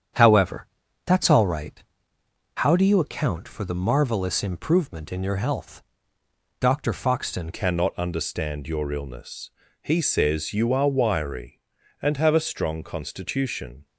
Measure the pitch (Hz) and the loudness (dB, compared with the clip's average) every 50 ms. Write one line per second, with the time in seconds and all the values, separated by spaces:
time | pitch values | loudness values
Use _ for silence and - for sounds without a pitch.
0 | _ _ _ - 117 113 107 101 92 - - - - _ _ _ _ _ _ _ | _ _ _ 6 8 8 8 6 4 2 -4 -14 -14 _ _ _ _ _ _ _
1 | _ - 180 185 - - 160 120 104 92 82 76 76 76 _ - - _ _ _ | _ 0 0 2 4 4 6 6 6 2 -2 -4 -4 -8 _ -18 -20 _ _ _
2 | _ _ _ _ _ _ _ _ _ _ _ - - 135 165 180 190 196 208 190 | _ _ _ _ _ _ _ _ _ _ _ -2 2 2 4 4 4 4 4 2
3 | 151 - - - 156 127 87 82 - - - - 104 90 90 90 92 107 131 147 | 2 0 -4 -2 -2 -2 -2 -2 -8 -14 -8 -8 -4 -4 -2 0 0 2 2 2
4 | 147 120 117 98 92 92 - - - 98 90 - - - 165 185 156 - - 85 | 2 2 0 0 0 -2 -2 -2 -2 -4 -4 -6 0 2 2 2 2 0 -8 -10
5 | 80 - 92 92 95 95 101 95 104 135 139 95 - - - - _ _ _ _ | -8 -6 -4 -4 -2 -2 -2 0 0 -2 -2 -4 -6 -14 -20 -20 _ _ _ _
6 | _ _ _ _ _ _ _ _ _ _ _ _ - 127 127 - - 120 98 - | _ _ _ _ _ _ _ _ _ _ _ _ 0 0 0 2 -2 -4 -4 0
7 | - 127 127 - - - - 92 82 82 - - - 92 87 85 87 - - - | 0 0 0 0 -4 -8 -6 -6 -6 -6 -6 -2 -2 0 2 2 0 0 0 -2
8 | 87 90 82 82 78 - - - 80 76 73 73 67 76 80 76 76 71 73 73 | -4 -4 -2 -4 -6 -4 -4 -4 -4 -4 -4 -6 -6 -4 -4 -2 -2 -2 -4 -4
9 | 71 69 62 57 50 - - - - - _ _ _ _ _ _ _ - 156 175 | -6 -8 -10 -12 -14 -14 -16 -16 -16 -18 _ _ _ _ _ _ _ -2 -2 0
10 | - - - - 76 73 78 78 - - - 104 113 117 127 135 143 143 139 131 | 0 0 0 2 2 2 2 0 -4 -4 -2 0 0 2 2 2 2 2 2 2
11 | 120 110 95 80 76 71 69 62 60 - _ _ _ _ _ _ _ _ _ _ | 2 2 2 0 -2 -4 -6 -8 -10 -14 _ _ _ _ _ _ _ _ _ _
12 | - 147 151 - 156 156 151 160 - - - - 90 80 80 80 76 - - 80 | -2 -2 -2 2 2 2 2 2 0 -2 -4 -2 -2 -2 -2 -4 -8 -6 -8 -8
13 | 76 - - - 90 - - 135 135 123 - - 76 62 60 69 69 _ _ | -8 -8 -10 -10 -10 -6 -4 -4 -4 -4 -4 -8 -10 -12 -14 -18 -20 _ _